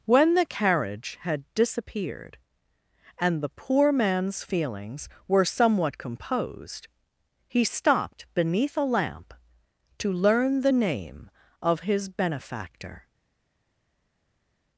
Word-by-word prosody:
When 280 +8 +7
the 360 0 +4
carriage 150 - -1
had 155 -5 -3
disappeared, 220 -5 -3 0.8
and 175 -4 +1
the 145 - -2
poor 280 - +2
man's 195 -7 0
feelings 130 - -5 0.2
were 195 0 +5
somewhat 190 - +2
composed, 130 - -6 0.6
he 240 -2 +2
stopped - - +1
beneath 190 - 0
a 295 - +2
lamp 245 -4 -2 0.6
to 200 -2 -2
learn 235 +9 +3
the 275 +1 +4
name 170 - -2 0.3
of 170 -1 +2
his 200 +1 -1
benefactor. 140 - -6
195 Hz, 100 wpm, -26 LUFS, 160-240 Hz, 0.8 s, When